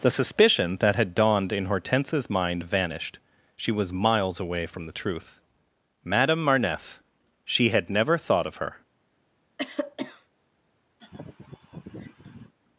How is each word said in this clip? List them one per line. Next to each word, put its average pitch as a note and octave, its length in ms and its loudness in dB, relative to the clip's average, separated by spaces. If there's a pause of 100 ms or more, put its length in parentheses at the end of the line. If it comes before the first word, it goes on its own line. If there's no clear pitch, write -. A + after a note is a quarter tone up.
The B2+ 100 4
suspicion G#2+ 680 2
that G#2 180 4
had G#2 180 0
dawned G#2 380 4
in G2+ 140 -2
Hortense's B2 640 -2
mind F2 320 0
vanished; F2 560 -4 (380)
she - 160 -4
was G2 200 0
miles G2 460 2
away F2 260 -2
from E2 220 -10
the D#2+ 60 -12
truth. - 460 -6 (680)
Madame C#3 380 2
Marneffe! B2 580 0 (440)
She A#2 260 2
had G2+ 180 2
never A2+ 280 2
thought F2+ 300 2
of - 100 -8
her. - 200 -6 (4000)